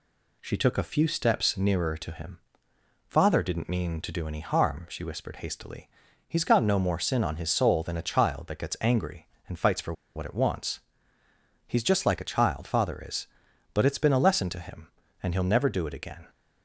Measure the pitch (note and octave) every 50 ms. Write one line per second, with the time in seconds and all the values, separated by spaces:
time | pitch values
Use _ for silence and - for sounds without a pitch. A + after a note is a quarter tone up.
0 | _ _ _ _ _ _ _ _ - - A2 - - B2+ - - - - - C#3+
1 | D#3+ D#3 - - - A#2 A2 - - - - F#2 F#2+ G2+ G2 F2+ E2+ D#2+ D#2+ D#2+
2 | - - D#2+ - D#2 D#2+ E2+ - _ _ _ _ _ _ _ _ _ _ _ _
3 | _ _ - D3+ F3+ G#3 F#3 A2+ E2+ F2+ E2+ E2+ D#2+ - F2+ F2+ F2 F2 E2 D#2+
4 | - - E2+ F2+ D#2+ D#2 D2+ D2+ - - D3 E3 C3+ F2 D2 - F2 - - -
5 | E2 E2 - - - - - - - D#2 - - - E2 D#2+ D#2+ - _ _ _
6 | _ _ _ _ _ _ - E3+ - - A#3 F#3 A#2 G#2 G2+ G2 F#2 F2+ F2 E2
7 | - - C3 B2 G#2 D#2 D#2 D#2+ E2+ - - - C3 A#2 F#2 D#2+ E2 - E2+ E2+
8 | - - - C3 A#2+ F2 C#2 C#2+ D#2+ - D#2 - E2 D#2+ - - - A#2 B2 A2
9 | E2 D2+ D#2+ D#2+ - _ _ _ _ - F#2 - - A2 F#2+ - - E2 E2 _
10 | _ _ _ D#2 D2+ D2 - A2 C3 G#2+ D2 - - - - - _ _ _ _
11 | _ _ _ _ _ _ _ _ _ _ _ _ _ _ - A#2+ A2+ - F#3+ -
12 | - - F#2 - - - - - A#2+ F#2+ D2 C#2 - - - A#2+ G#2+ F2+ D2+ -
13 | - - - - - _ _ _ _ _ _ _ _ _ _ G#2 G#2+ C#3 - -
14 | - D3 C#3 C3 C#3 F#3+ F#3 - F#2+ F2+ - F2 E2+ - - - D#2+ _ _ _
15 | _ _ _ _ - F#2 F2 F#2+ F2+ F#2 G#2 A#2+ C#3 C3+ - F#2+ E2 D2+ D#2 D2+
16 | - - - E2+ E2+ - _ _ _ _ _ _